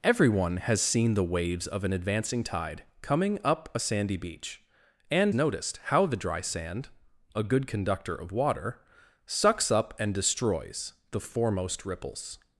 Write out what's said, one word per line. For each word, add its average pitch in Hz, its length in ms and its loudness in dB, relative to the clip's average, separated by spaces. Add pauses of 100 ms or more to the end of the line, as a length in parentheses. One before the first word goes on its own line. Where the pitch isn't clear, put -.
Everyone 107 540 4
has 104 240 2
seen 117 320 4
the 101 100 4
waves 87 440 0
of 98 160 -4
an 95 100 0
advancing 104 500 -2
tide 82 380 -6 (220)
coming 190 400 0
up - 320 0
a 120 40 0
sandy 101 380 0
beach, - 460 -10 (480)
and 202 240 4
noticed 139 440 0 (100)
how 175 180 4
the 131 100 0
dry 85 240 -2
sand 87 480 -6 (460)
(a 110 100 -2
good 127 240 0
conductor 95 480 -2
of 87 160 -10
water) 123 480 -2 (460)
sucks - 440 2
up 110 300 2
and 104 140 0
destroys - 800 -2 (160)
the 104 100 -4
foremost 101 640 -2
ripples. - 540 -8 (220)